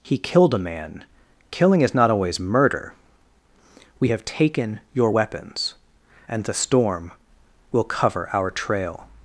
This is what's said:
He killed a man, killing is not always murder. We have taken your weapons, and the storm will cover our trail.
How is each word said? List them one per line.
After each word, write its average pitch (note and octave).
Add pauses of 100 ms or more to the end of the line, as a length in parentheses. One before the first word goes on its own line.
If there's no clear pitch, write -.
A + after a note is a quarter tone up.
He -
killed F3
a G#2+
man, E2 (460)
killing F#3
is B2
not A#2
always F#2
murder. A2 (1040)
We B2+
have A2+
taken B2+ (140)
your A#2+
weapons, - (540)
and A2
the G#2
storm F#2+ (600)
will A#2
cover -
our F#2+
trail. F#2+ (180)